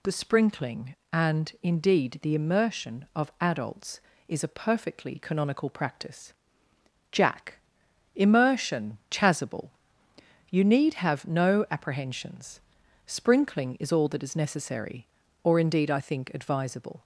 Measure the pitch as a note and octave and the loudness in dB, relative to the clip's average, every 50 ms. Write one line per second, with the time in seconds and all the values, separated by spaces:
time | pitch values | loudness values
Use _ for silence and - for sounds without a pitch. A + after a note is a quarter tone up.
0 | _ G3 F3+ - - _ A3+ A3+ A3 G#3+ - - D3+ B2 A2+ A2 A#2+ B2+ D3+ _ | _ -4 -4 -4 -2 _ 4 4 4 4 2 -2 -8 -8 -6 -10 -12 -12 -14 _
1 | _ _ - E3 E3 D#3+ D#3 D#3 D#3 - - _ - F3 E3+ D#3+ D#3 F#3+ F#3+ D#3+ | _ _ 0 2 2 2 2 0 -2 -4 -8 _ -2 0 0 2 4 4 4 4
2 | C3 A#2+ - D3+ - D3+ D3+ D#3 D3+ D#3+ F3+ G3+ A3+ A3+ - - - B2+ A2+ B2+ | 2 -2 -6 -6 -2 0 0 0 0 2 2 2 2 0 -2 -6 -10 -10 -12 -12
3 | C#3 _ _ D#3 D3 - _ _ F3 F3 E3 D#3 A#2+ G#2+ - - - - - - | -12 _ _ -6 -6 -6 _ _ -2 -2 0 -2 -6 -8 -10 -12 -14 -16 -16 -16
4 | _ _ _ _ _ - E3+ C#3+ - D#3 _ - - A3 A3+ A3+ - - - - | _ _ _ _ _ -6 -6 -4 -4 -6 _ -6 -2 0 0 0 -2 -8 -10 -10
5 | - C3 C3 - - - D#3 D#3 D3 C#3+ C3+ - - C3+ _ - D3+ C3 _ _ | -12 -12 -12 -10 -8 -6 -4 -2 -2 -2 -4 -6 -8 -8 _ -6 -6 -6 _ _
6 | - - - - - - _ _ _ _ _ _ _ _ _ _ _ _ _ _ | -16 -16 -16 -18 -20 -20 _ _ _ _ _ _ _ _ _ _ _ _ _ _
7 | _ _ - - F#3+ C#3 - - _ - - _ _ _ _ _ _ _ _ _ | _ _ 0 2 2 2 2 -4 _ -18 -20 _ _ _ _ _ _ _ _ _
8 | _ _ _ - G3 G3+ G#3+ A#3 B3 C4 C4+ A#3 - - D3+ A#2+ G#2+ G#2+ A2 - | _ _ _ 2 4 6 6 6 6 4 2 0 -2 -4 -6 -6 -6 -8 -12 -14
9 | _ _ - - G#3 F#3+ D#3 - C#3 - - - - D3+ _ _ _ _ _ _ | _ _ -2 2 4 4 4 2 -4 -8 -8 -12 -12 -14 _ _ _ _ _ _
10 | _ _ _ - _ _ _ _ _ _ - F#3 G3 G3+ A3+ C4 D4 D#4+ - - | _ _ _ -20 _ _ _ _ _ _ 2 2 4 6 6 6 4 2 2 0
11 | F3+ E3 D3 C#3 - - E3 E3+ F3 F#3 G3+ G#3 G3+ - D3+ D3 - D3 C3 C#3 | 0 0 0 0 -2 -2 0 2 4 4 4 2 2 0 -4 -6 -4 -6 -6 -4
12 | C3+ C3 B2 - - - - - - - - - _ _ _ _ _ _ _ _ | -6 -6 -8 -8 -10 -12 -14 -16 -18 -18 -20 -20 _ _ _ _ _ _ _ _
13 | _ - - - _ A#3 B3 C4+ D4 - - D#3 C3 B2+ B2+ - D#3 C#3 E3+ D#3+ | _ -12 -12 -2 _ 4 6 6 4 2 -2 -4 -4 -4 -6 -6 -2 0 2 2
14 | D3+ C#3+ D#3 C#3 - C3 - D#3 D3+ C#3+ - D3+ - - C3 A#2 G2+ - - B2 | 2 2 -2 -4 -8 -6 -4 -4 -4 -2 -4 -10 -8 -6 -6 -6 -6 -8 -12 -14
15 | - _ _ _ _ _ _ _ _ F3 E3 E3+ E3 D#3+ E3+ D#3+ D3 C#3+ C#3+ C#3 | -16 _ _ _ _ _ _ _ _ 4 4 4 4 4 2 2 2 2 0 -2
16 | - - D#3 C3 C3 - - C#3 - - C#3+ C3+ C3 B2+ - A#2+ - - - A2+ | -2 -4 -6 -6 -6 -8 -10 -10 -4 -4 -2 -2 -2 -6 -8 -10 -12 -12 -16 -16
17 | _ | _